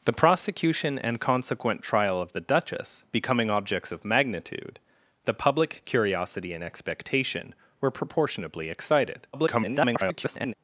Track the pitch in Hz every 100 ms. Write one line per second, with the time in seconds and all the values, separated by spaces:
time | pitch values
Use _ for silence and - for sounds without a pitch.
0 | - 113 160 180 - - 165 156 156 139
1 | 117 117 - 127 - - 117 104 - 110
2 | 101 92 87 95 82 156 - 85 - -
3 | _ 110 - 123 110 104 98 92 - 87
4 | 101 117 135 90 - - - - _ _
5 | _ _ - 110 143 143 160 - - 123
6 | 104 90 90 101 90 85 85 - - 80
7 | - 135 131 - - - _ _ 135 -
8 | 127 - 147 - 82 82 80 82 - 151
9 | 127 - - 135 156 120 110 139 131 113
10 | 95 87 - - 127 107